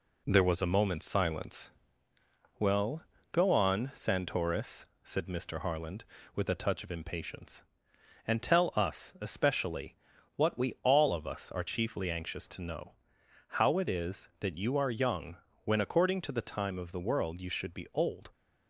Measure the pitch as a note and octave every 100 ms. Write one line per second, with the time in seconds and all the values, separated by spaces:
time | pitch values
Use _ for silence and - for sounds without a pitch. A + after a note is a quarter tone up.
0 | _ _ - G2 F2+ F2 F2 F#2+ G#2 D#2+
1 | - G2+ F2 D#2+ - - - _ _ _
2 | _ _ _ _ _ _ G2+ G3+ G#2 D#3+
3 | - _ _ - F#3+ C3 F#2+ F#2+ C3+ -
4 | - F#2+ F#2 F#2 E2+ F2 - - - _
5 | - - F2 F2 - D#2+ F2+ D#2+ D#2+ G2+
6 | - - - - F#2+ F#2 - F#2+ - E2+
7 | - E2+ - - - - _ _ _ _
8 | _ - - A2+ - E3+ F3+ - F2 -
9 | - - G#2 - C#3+ - F2+ D#2+ C#2+ _
10 | _ - _ - D#3+ - C3 - B2+ C#3+
11 | D3 E2+ D2 C#2 - - F2 - A2+ -
12 | F#2 E2 E2 F2+ - - E2+ D#2+ - _
13 | _ _ _ - _ - A#2 E3+ E3 F2+
14 | E2+ G2+ - _ G2 E2 G#2+ C#3 C#3 A2+
15 | B2+ F2+ D2 F2+ _ _ - G#2+ G2+ E3
16 | F3+ F#3+ - B2 - - G2 F#2 F2 F#2
17 | F#2 C#3 E2+ F2 F2+ - F#2 F#2+ - -
18 | E3 F2+ - _ _ _